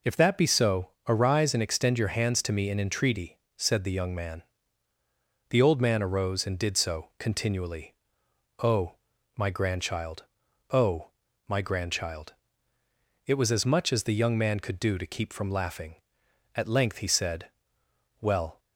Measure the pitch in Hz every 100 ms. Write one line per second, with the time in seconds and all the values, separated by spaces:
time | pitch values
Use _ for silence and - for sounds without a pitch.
0 | 127 - 170 196 165 - 113 95 90 _
1 | - 113 123 151 156 117 107 - 123 120
2 | 101 117 117 120 - 104 101 101 98 -
3 | 135 104 87 _ _ - - 110 95 92
4 | 90 87 85 80 _ _ _ _ _ _
5 | _ _ _ _ _ 120 139 147 123 113
6 | 98 95 92 95 - 92 107 95 - 80
7 | - _ 117 104 113 95 87 82 - _
8 | _ _ _ _ _ - 117 110 85 _
9 | _ _ _ - 101 92 95 92 - 85
10 | 82 82 - _ _ _ _ 135 110 82
11 | - _ _ _ - 101 98 92 87 -
12 | 85 78 76 _ _ _ _ _ _ _
13 | _ _ - 139 113 113 123 156 - 120
14 | - 107 117 113 110 104 - 92 110 92
15 | 90 - 107 - 101 95 87 - 80 80
16 | _ _ _ _ _ - 110 123 120 -
17 | 98 - 90 82 - _ _ _ _ _
18 | _ _ 104 95 82 - _